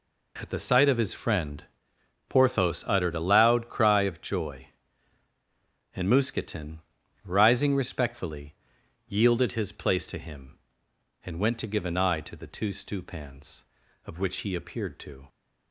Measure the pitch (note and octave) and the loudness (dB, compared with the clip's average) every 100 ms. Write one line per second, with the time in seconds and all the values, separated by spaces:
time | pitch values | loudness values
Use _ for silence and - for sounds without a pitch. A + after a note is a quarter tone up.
0 | _ _ _ - - F#2 - B2+ C#3+ A#2 | _ _ _ -14 -6 -4 2 4 4 4
1 | G#2+ - - G2 D2+ C#2+ - _ _ _ | 0 -2 0 0 0 -8 -14 _ _ _
2 | _ _ _ C3 B2+ - F2+ - - G2+ | _ _ _ 4 4 4 0 0 0 0
3 | F2+ D#2+ E2+ G#2 A#2 A#2+ A#2 - A2 G#2 | 0 0 4 6 6 4 -2 2 4 4
4 | G2 E2+ - F#2+ D#2 C2+ C2+ _ _ _ | 2 -4 -4 -4 -4 -8 -18 _ _ _
5 | _ _ _ _ _ _ _ _ _ G2 | _ _ _ _ _ _ _ _ _ -4
6 | F#2 C3 C3 - - D#2+ D2+ D#2+ _ _ | 2 2 2 -4 -6 -8 -8 -12 _ _
7 | _ _ F2+ F#2+ A2 B2 C#3+ C#3 B2+ - | _ _ -2 4 6 6 2 0 -2 -2
8 | A#2+ - F2 D2 D2 _ _ _ _ _ | -2 -2 -8 -6 -12 _ _ _ _ _
9 | _ G2+ A#2 A#2+ B2 A2+ G2 - A2 F#2 | _ 2 4 4 0 0 -4 -2 0 0
10 | - D#2+ D2+ C#2+ C2 _ _ _ _ _ | 0 -8 -8 -12 -14 _ _ _ _ _
11 | _ _ - E2 G#2+ A#2 G#2+ G#2 F2 F2 | _ _ -8 -2 -2 -2 -4 -4 -2 0
12 | F#2 E2 D#2 D#2 D#2+ - G#2+ F#2+ - G2+ | 0 -2 -6 -14 -14 -6 -4 -6 -8 -8
13 | E2 E2 C#2+ C2+ - - _ _ _ _ | -8 -10 -10 -14 -16 -18 _ _ _ _
14 | - D#2+ F#2+ - G2+ F2+ - A#2+ F#2+ C#2+ | -14 -4 -4 -2 -4 -4 -6 -6 -6 -8
15 | - C2+ C#2 _ _ _ _ | -14 -14 -18 _ _ _ _